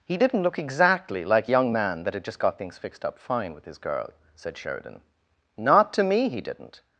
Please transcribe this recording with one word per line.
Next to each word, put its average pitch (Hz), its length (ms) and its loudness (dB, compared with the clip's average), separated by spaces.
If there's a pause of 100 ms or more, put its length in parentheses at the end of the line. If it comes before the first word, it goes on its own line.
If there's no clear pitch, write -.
"He 175 140 -4
didn't 240 240 2
look 175 160 0
exactly 151 640 0
like 110 280 2
young 127 240 4
man 95 320 -2
that 95 100 -2
had 95 100 -8
just - 140 -10
got 95 220 0
things 92 200 -12
fixed - 280 -12
up - 120 -6
fine 107 360 -6
with 71 100 -18
his 78 140 -16
girl," 64 320 -6 (260)
said 82 220 -12
Sheridan. 65 420 -12 (560)
"Not 165 380 4
to 202 100 2
me, 208 240 2
he 120 140 -6
didn't!" - 400 -12 (180)